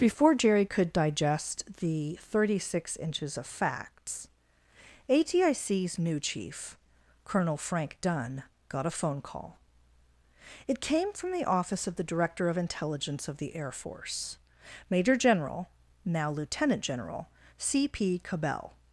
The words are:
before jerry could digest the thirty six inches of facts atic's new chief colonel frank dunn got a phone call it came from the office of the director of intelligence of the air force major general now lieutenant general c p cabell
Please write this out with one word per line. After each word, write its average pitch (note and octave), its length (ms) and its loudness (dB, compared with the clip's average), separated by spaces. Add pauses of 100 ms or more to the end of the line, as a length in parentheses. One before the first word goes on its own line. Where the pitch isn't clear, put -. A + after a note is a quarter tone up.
before C#4+ 320 6
jerry G#3+ 320 6
could F3+ 260 2
digest D3+ 720 0 (140)
the D#3 420 -2
thirty G#3+ 380 2
six - 380 -4
inches D3+ 420 -4
of B2 80 -8
facts - 800 -6 (800)
atic's C#4 920 2
new E3 200 0
chief - 560 -8 (480)
colonel E3+ 320 2
frank D#3 460 -4
dunn C3+ 400 -2 (280)
got C3+ 160 -2
a - 60 0
phone D3+ 280 -2
call - 400 -12 (1080)
it C4+ 100 0
came F4 320 2
from F#4 220 -6
the F4 100 -2
office F#3 420 0
of F3 120 -4
the F3+ 80 -4
director E3+ 420 0
of E3+ 100 0
intelligence D#3 680 -4
of C#3+ 120 -8
the C#3+ 180 -6
air C#3+ 160 -6
force - 640 -10 (520)
major F#3+ 280 6
general F3+ 520 2 (360)
now D#3+ 260 0
lieutenant F3 500 0
general C3 460 -6 (300)
c C#4 320 0
p F3+ 340 0
cabell D3+ 560 -4 (140)